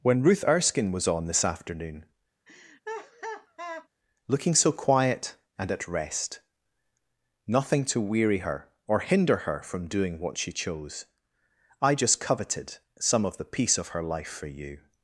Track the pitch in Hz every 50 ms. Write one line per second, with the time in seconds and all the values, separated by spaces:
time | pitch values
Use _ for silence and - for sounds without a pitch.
0 | - 127 123 127 131 170 202 - - - 156 180 170 - - 143 113 95 90 90
1 | - 95 85 82 82 85 82 - - 92 82 - - - 87 80 82 80 78 78
2 | 78 _ _ _ _ _ _ _ _ - - - - - - _ _ 427 440 415
3 | - - _ _ - 453 427 - _ _ _ - 339 349 330 320 - _ _ _
4 | _ _ _ _ _ - 127 135 - 180 160 - - 165 151 - - - 135 131
5 | 131 131 120 - - - - _ _ _ _ - 95 92 98 - - - 85 82
6 | 76 73 - - - - - - _ _ _ _ _ _ _ _ _ _ _ _
7 | _ _ _ _ _ _ _ _ _ - 110 135 135 - 160 143 131 - - 120
8 | 107 98 110 110 113 107 101 92 87 85 73 67 - _ _ _ _ - 107 104
9 | - - 185 196 185 147 117 95 - - 73 76 - - - 90 87 80 - 101
10 | 95 90 85 80 87 78 60 - - 85 - - - 95 82 76 76 73 - -
11 | - _ _ _ _ _ _ _ _ _ _ _ _ _ _ _ 139 139 147 139
12 | 127 110 - - - - 131 117 101 - - - 64 - - - _ _ _ _
13 | - - - 113 104 92 - - 92 _ - - 123 - - - 85 - - 85
14 | 82 80 80 80 76 - - - - 76 69 69 71 71 71 71 _ _ _ _